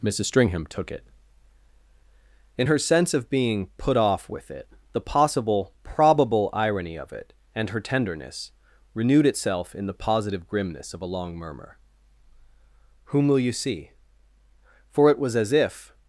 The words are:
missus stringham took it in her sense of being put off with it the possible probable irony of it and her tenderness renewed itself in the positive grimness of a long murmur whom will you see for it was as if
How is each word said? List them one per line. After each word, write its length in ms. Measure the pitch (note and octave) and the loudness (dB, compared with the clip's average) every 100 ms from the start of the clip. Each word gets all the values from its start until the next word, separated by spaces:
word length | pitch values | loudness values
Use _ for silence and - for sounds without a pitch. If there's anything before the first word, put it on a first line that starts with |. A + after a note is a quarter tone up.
missus 260 | G#2+ G2+ | -2 -2
stringham 400 | G#2 C3 A#2 F2 | 2 4 4 0
took 260 | D#2 - E2 | -6 -10 -10
it 120 | C#2+ - - _ _ _ _ _ _ _ _ _ _ _ _ _ - | -12 -16 -20 _ _ _ _ _ _ _ _ _ _ _ _ _ -4
in 120 | C#3 | 0
her 120 | D3+ | 0
sense 340 | - E3 F3 | 4 2 4
of 160 | C#3+ A#2 | 0 0
being 400 | C3+ A#2+ G#2+ F#2 - | 0 0 0 -4 -6
put 200 | C#3+ B2 | 0 2
off 340 | G#2+ F#2+ - | 2 0 -6
with 180 | - - | -14 -12
it 180 | C#2 - - _ | -16 -16 -20 _
the 80 | A2+ | -8
possible 720 | - C#3+ D3+ C#3+ A2 G#2 F#2+ _ | 0 2 4 2 0 0 -2 _
probable 680 | - - D3+ D3+ B2 A2 G2+ | -10 4 4 6 4 2 0
irony 440 | G#2+ G#2+ G2+ E2+ D#2+ | 0 -2 -2 -6 -10
of 140 | C2+ | -12
it 220 | - - _ _ | -14 -16 _ _
and 160 | A2+ G#2+ | -6 -4
her 120 | G#2+ | -6
tenderness 720 | - C3 G#2+ D#2+ B1 - - _ _ _ _ | -4 -2 -2 -6 -12 -14 -16 _ _ _ _
renewed 320 | A2 A#2+ C#3+ | -2 2 4
itself 500 | C#3+ - G#2+ F2+ F2+ | 4 0 -4 -4 -6
in 120 | - G2+ | -8 -8
the 60 | |
positive 540 | F#2+ - A2 G#2 G2 - | -6 -2 0 -2 -8 -4
grimness 460 | G#2 F#2+ D2 - | -4 -4 -6 -14
of 80 | E2+ | -12
a 100 | F2+ | -8
long 240 | F#2 F2+ E2+ | -8 -8 -10
murmur 400 | E2 C#2 - - _ _ _ _ _ - - _ _ _ _ _ | -12 -14 -18 -20 _ _ _ _ _ -20 -20 _ _ _ _ _
whom 220 | - C#3+ C#3+ | -2 2 4
will 120 | C#3 | 2
you 120 | B2 | 2
see 400 | A#2 C#3 F2 - _ _ _ _ _ _ _ _ _ _ | -2 -6 -6 -10 _ _ _ _ _ _ _ _ _ _
for 220 | - D3 | 4 4
it 80 | C#3 | 4
was 160 | C3 | 0
as 160 | A#2 G#2 | 0 2
if 440 | D3+ A2 - - _ | 2 2 -4 -20 _